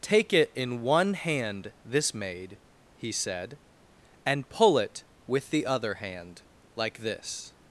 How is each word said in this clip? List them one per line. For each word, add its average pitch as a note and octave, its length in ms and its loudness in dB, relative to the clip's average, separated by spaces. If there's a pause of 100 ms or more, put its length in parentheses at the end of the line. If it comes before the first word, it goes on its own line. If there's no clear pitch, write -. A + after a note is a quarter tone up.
"Take G#3+ 320 4
it D#3 220 6
in B2 260 -4
one E3 320 4
hand A#2 600 -4 (120)
this C3+ 260 0
maid," F#2 460 -8 (380)
he A2+ 160 -8
said, G2+ 480 -6 (680)
"and C#3 240 0
pull F#3+ 300 6
it - 240 -4 (240)
with C3 240 -2
the D3+ 160 0
other A2+ 280 -2
hand, F2+ 460 -10 (340)
like A2 220 -4
this!" - 560 -8 (160)